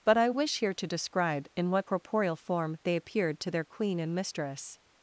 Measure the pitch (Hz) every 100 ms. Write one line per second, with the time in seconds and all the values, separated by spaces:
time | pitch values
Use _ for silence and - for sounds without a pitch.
0 | - 226 233 247 302 - 208 185 175 170
1 | - 185 170 147 151 - 180 190 - 190
2 | - 214 190 160 - 175 160 160 180 170
3 | - 220 170 151 180 165 156 - 208 170
4 | 160 175 190 - 143 139 - - _ _